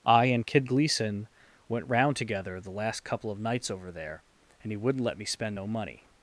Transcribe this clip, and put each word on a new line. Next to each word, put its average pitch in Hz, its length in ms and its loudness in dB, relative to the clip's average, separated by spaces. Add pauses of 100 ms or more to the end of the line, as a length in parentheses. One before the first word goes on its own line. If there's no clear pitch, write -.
I 117 200 8
and 120 200 2
Kid 135 220 2
Gleason 117 600 0 (420)
went 113 180 -4
round 127 280 4
together 95 440 -4
the 95 100 -12
last 104 340 -4
couple 110 280 -4
of 101 80 -8
nights 117 320 -2
over 92 200 -8
there 80 320 -10 (400)
and 107 80 -6
he 107 60 -4
wouldn't 127 260 0
let 95 140 -2
me 104 80 -10
spend 107 300 -4
no 98 140 -6
money. 104 360 -6 (200)